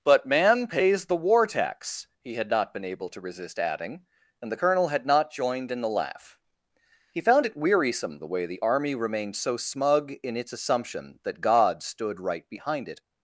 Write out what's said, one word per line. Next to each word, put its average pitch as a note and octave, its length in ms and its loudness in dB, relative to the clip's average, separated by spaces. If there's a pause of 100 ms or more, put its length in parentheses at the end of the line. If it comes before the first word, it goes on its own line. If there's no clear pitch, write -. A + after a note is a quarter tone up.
"But C#3 220 6
man G3 400 4
pays F#3 400 2
the F3+ 100 2
war G#3 300 4
tax," - 600 -4 (160)
he A#2+ 100 -8
had A2+ 160 -4
not G#2+ 240 0
been G2 100 -8
able F#2 260 -8
to - 120 -14
resist F2+ 380 -10
adding, E2+ 480 -6 (340)
and A2+ 100 -8
the A2+ 60 -4
Colonel F#3 300 2
had C#3+ 180 -4
not D3 260 2
joined B2+ 400 -4
in B2 100 -4
the A2+ 80 -2
laugh. F#2 500 -4 (720)
He E3 100 -4
found B3 240 6
it A3+ 100 -6
wearisome D3 640 0
the D2+ 100 -10
way F2+ 200 -2
the F2+ 140 -8
army C#3 320 0
remained G#2+ 420 -4
so B2 220 -4
smug C#3+ 540 0 (100)
in A#2 160 -4
its B2 160 -8
assumption G2+ 680 -4
that F2 180 -8
God G#2 400 4
stood G#2 360 -6
right F2+ 300 -4
behind C3+ 400 -8
it. D#2 140 -14 (220)